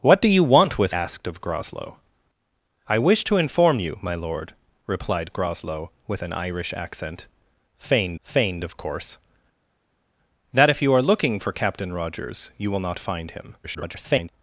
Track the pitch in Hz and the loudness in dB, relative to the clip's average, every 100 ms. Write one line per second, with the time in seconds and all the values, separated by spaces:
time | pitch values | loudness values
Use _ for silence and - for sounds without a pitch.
0 | 131 196 220 190 151 139 185 - 95 87 | 8 6 6 6 8 6 6 2 0 0
1 | 85 - - 82 90 80 - 50 - - | -4 -6 -10 -8 -6 -6 -6 -10 -12 -14
2 | _ _ _ _ _ _ _ _ - 110 | _ _ _ _ _ _ _ _ -2 2
3 | 143 214 - 196 151 - 175 127 85 - | 4 2 2 0 2 4 4 4 -2 -4
4 | 87 85 82 80 80 _ _ _ - 92 | -6 -4 -4 -6 -8 _ _ _ -6 -6
5 | - 87 82 - 87 85 85 78 82 _ | -2 -2 -2 -4 -4 -4 -6 -8 -10 _
6 | - 101 87 85 90 87 87 90 85 - | -8 -6 -4 -6 -4 -6 -6 -8 -10 -8
7 | 80 82 - _ _ _ _ _ - 127 | -10 -10 -18 _ _ _ _ _ 0 0
8 | 92 82 - 143 104 87 87 - 80 76 | 0 -6 -2 0 0 -2 -8 -8 -8 -8
9 | - - _ _ _ _ _ _ _ _ | -10 -16 _ _ _ _ _ _ _ _
10 | _ _ _ _ _ 127 147 139 139 131 | _ _ _ _ _ 4 4 4 4 4
11 | 139 214 143 104 - - 104 - 92 87 | 4 2 0 -2 -4 -2 -2 -2 -6 -4
12 | 82 - 64 - - - 101 98 92 87 | -6 -6 -10 -10 -16 -6 -4 -2 -4 -6
13 | - 87 82 - - - - - 87 - | -6 -6 -8 -12 -16 -18 -12 -10 -10 -12
14 | - 143 170 _ | -2 -2 -2 _